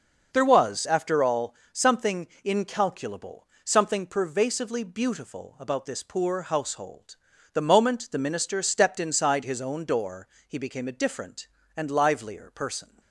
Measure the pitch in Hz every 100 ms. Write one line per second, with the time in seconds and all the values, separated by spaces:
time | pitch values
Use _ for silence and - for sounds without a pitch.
0 | _ _ _ 262 269 233 113 101 - 160
1 | - 156 127 120 120 _ _ - 254 247
2 | 214 185 165 - 196 202 190 202 190 -
3 | 117 98 92 - _ _ - 220 202 202
4 | 180 202 175 156 240 - 247 240 196 214
5 | 254 180 127 95 92 - 135 139 - 123
6 | - 185 180 185 165 156 127 - 95 78
7 | - - _ _ _ 156 151 196 233 240
8 | - 139 143 170 - 196 180 - 185 190
9 | 165 147 147 143 127 123 131 151 156 123
10 | 98 92 - _ _ 143 127 131 127 127
11 | 277 - 92 - - _ _ - 151 143
12 | 147 151 107 87 82 - 139 - - _
13 | _